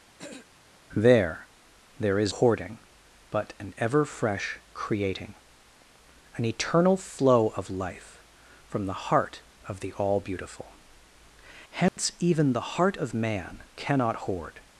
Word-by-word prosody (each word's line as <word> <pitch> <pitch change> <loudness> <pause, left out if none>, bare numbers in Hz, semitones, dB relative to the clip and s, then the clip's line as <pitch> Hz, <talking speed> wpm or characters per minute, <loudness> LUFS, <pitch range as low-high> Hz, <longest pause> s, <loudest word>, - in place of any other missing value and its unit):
There, 110 -7 +5 0.5
there 100 -2 +1
is 105 -3 +1
hoarding, 105 -1 +1 0.5
but 105 0 -3
an 100 -2 -11
ever 135 +6 +3
fresh 115 -9 -3 0.2
creating, 100 -4 -4 1.0
an - - -3
eternal 170 +11 +4
flow 130 - +4
of 100 -1 -7
life 95 -2 -9 0.4
from 100 -2 -5
the 95 - -7
heart - - +1 0.3
of 105 -3 -9
the 95 -1 -8
All 100 0 0
beautiful. 95 -3 -11 1.0
Hence 180 +2 +1
even 160 -6 +3
the 115 -2 -3
heart 180 +3 +3
of 145 -8 -5
man 110 -5 -4
cannot 125 -6 0
hoard. 90 -6 -7
110 Hz, 120 wpm, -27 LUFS, 100-135 Hz, 1.0 s, There